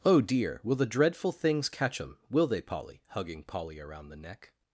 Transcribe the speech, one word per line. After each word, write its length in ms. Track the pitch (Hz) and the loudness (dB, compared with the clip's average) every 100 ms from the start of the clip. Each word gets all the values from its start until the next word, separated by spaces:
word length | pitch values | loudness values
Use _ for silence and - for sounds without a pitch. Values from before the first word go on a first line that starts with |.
"Oh, 160 | 185 175 | 8 6
dear! 420 | 120 127 90 - | 6 2 0 -4
will 120 | 110 | -2
the 100 | 131 | 0
dreadful 460 | 123 123 156 170 190 | 0 4 2 2 -4
things 380 | - 160 151 139 | 0 0 2 -2
catch 320 | - 127 - | -2 -4 -4
'em? 160 | 71 - _ | -10 -12 _
Will 180 | 139 165 | 2 2
they, 140 | 98 | 0
Polly?" 400 | - 85 - - _ | -4 -8 -8 -18 _
hugging 340 | 107 87 78 | -8 -8 -10
Polly 360 | - 92 82 76 | -8 -8 -8 -12
around 300 | 73 78 73 | -14 -14 -14
the 60 | |
neck. 380 | 76 80 98 - _ _ | -14 -14 -16 -20 _ _